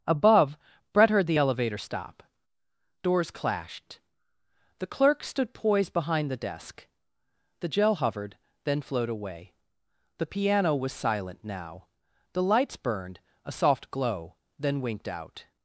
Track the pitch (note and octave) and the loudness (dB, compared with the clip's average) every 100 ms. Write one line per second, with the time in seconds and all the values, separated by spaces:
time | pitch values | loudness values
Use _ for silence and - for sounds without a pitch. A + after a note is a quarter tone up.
0 | - D#3 G#3+ G#3+ C#3+ D3+ _ _ _ G3+ | 0 4 6 6 4 -2 _ _ _ 4
1 | G#3+ G#3 E3 D#3 C#3 B2 A#2 G#2 - G2 | 6 4 4 2 2 2 -2 -4 -6 -8
2 | - - _ _ _ _ _ _ _ _ | -8 -18 _ _ _ _ _ _ _ _
3 | F3+ F3+ E3 - C3 F#2 E2+ - _ - | 0 0 0 -4 -2 -2 -6 -16 _ -20
4 | _ _ _ _ _ _ _ _ F#3 - | _ _ _ _ _ _ _ _ -12 2
5 | C#4 D4 - - B3+ - A3 G3+ G3 F3 | 4 4 -4 -4 -4 -2 2 2 2 -2
6 | D3+ D#3 D3+ B2+ G2+ E2 - - - _ | 0 -2 -2 -4 -6 -8 -14 -20 -20 _
7 | _ _ _ _ _ _ E3+ G3+ G#3 G3 | _ _ _ _ _ _ -4 2 2 2
8 | C3 G#2+ G2+ - _ _ - C#3+ - C3 | 0 -2 -10 -12 _ _ -2 -2 -2 -2
9 | A#2 A2 G2+ E2+ F2 _ _ _ _ _ | -2 -4 -8 -10 -16 _ _ _ _ _
10 | _ _ D#3+ G3+ G3 G3+ F3+ D3 C3 - | _ _ -6 -2 0 2 2 0 -2 -2
11 | A#2+ G#2+ F#2+ - G#2 F#2+ E2+ F2 _ _ | -2 -2 -4 -10 -10 -8 -10 -14 _ _
12 | _ _ _ F#3 F#3 A3 C#4+ - C3 G2+ | _ _ _ -4 2 2 0 -4 -4 -4
13 | F#2 F2+ _ _ - - D#3+ C#3 - C3+ | -8 -14 _ _ -14 0 2 2 -2 -4
14 | B2 F#2 E2 _ _ - C#3+ C#3 B2+ G#2+ | -2 -4 -8 _ _ -6 -2 -2 -4 -4
15 | - F2 E2 - - _ | -6 -8 -12 -18 -20 _